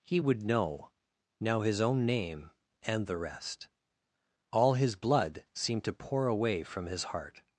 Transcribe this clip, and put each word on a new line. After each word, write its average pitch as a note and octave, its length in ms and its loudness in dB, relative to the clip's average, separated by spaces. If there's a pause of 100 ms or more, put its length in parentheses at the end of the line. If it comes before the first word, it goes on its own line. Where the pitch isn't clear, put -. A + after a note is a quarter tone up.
He F3 160 2
would C3 260 2
know, G2+ 480 0 (480)
now A2+ 220 2
his G#2+ 200 2
own B2 240 2
name, E2+ 460 -2 (300)
and A2 240 -2
the F2+ 120 -4
rest. - 500 -8 (840)
All B2 220 4
his B2+ 220 2
blood G#2+ 580 0
seemed A2+ 300 -4
to G#2 80 -2
pour C3+ 360 -2
away G#2+ 360 0
from F2+ 220 -6
his F2 180 -6
heart. - 380 -8 (160)